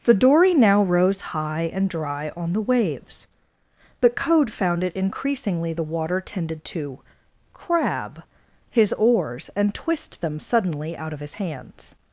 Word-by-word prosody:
The 235 - +7
dory 310 - +6
now 205 -7 +6
rose 185 +1 +2
high 155 +1 -3
and 195 +1 +1
dry 150 -4 -4
on 170 0 -3
the 215 - 0
waves; 245 +2 -1 0.7
But 485 0 +4
Code 315 -8 +2
found 180 -4 -1
it 180 -2 -3
increasingly 195 -4 -2
the 165 0 -3
water 165 +3 -2
tended 165 -5 -6
to 145 -6 -6 0.5
"crab" 340 -1 -2 0.5
his 220 -4 +4
oars 215 - +1
and 205 0 +1
twist 330 -2 -4
them 155 -3 -3
suddenly 165 -7 -1
out 155 0 -6
of 150 - -8
his 145 0 -9
hands. 155 - -8
180 Hz, 150 wpm, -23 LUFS, 160-220 Hz, 0.7 s, The